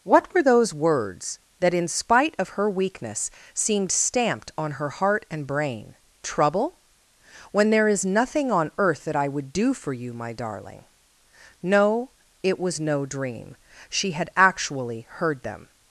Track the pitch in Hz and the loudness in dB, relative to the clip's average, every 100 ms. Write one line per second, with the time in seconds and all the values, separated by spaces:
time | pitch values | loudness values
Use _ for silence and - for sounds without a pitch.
0 | 180 302 - 370 269 240 220 151 165 143 | 6 4 6 2 6 6 4 0 2 2
1 | 101 87 - - _ _ 180 175 170 - | 0 -8 -12 -12 _ _ 0 2 -2 -4
2 | - 240 311 - 185 - 208 190 190 - | 2 2 2 -2 -6 -2 -2 0 -2 -4
3 | 113 104 - - - - - 202 190 - | -10 -8 -8 -10 -10 -4 0 0 0 0
4 | - 254 226 120 - - 156 143 147 - | 0 0 0 -2 -6 -6 -6 -4 -6 0
5 | 190 208 - 160 139 143 147 110 85 - | 0 0 -4 -10 -4 -2 -2 -4 -12 -20
6 | _ _ - - 151 180 302 _ _ _ | _ _ -8 2 2 2 -2 _ _ _
7 | _ _ _ - - 196 214 220 214 202 | _ _ _ -20 -4 2 4 4 4 2
8 | 190 202 254 302 269 190 151 - 196 143 | 2 0 0 -2 0 0 0 0 0 0
9 | 156 147 143 139 135 180 247 262 - 127 | -2 -2 -2 -4 -4 0 0 -2 -6 -8
10 | 123 117 117 113 117 101 95 101 - _ | -10 -10 -10 -8 -8 -8 -12 -20 -20 _
11 | _ _ _ _ - _ 175 202 208 226 | _ _ _ _ -20 _ 2 4 4 0
12 | 254 _ _ _ 185 185 180 151 156 143 | -6 _ _ _ -2 0 -2 -2 -2 -2
13 | 135 139 131 113 98 - _ - - - | -4 -6 -6 -8 -16 -20 _ -20 -8 -4
14 | 196 156 170 - 190 - - 139 120 113 | -4 -4 -2 4 4 4 -6 -6 -6 -8
15 | - - 165 139 110 90 82 _ _ | -12 -4 -2 -2 -8 -12 -18 _ _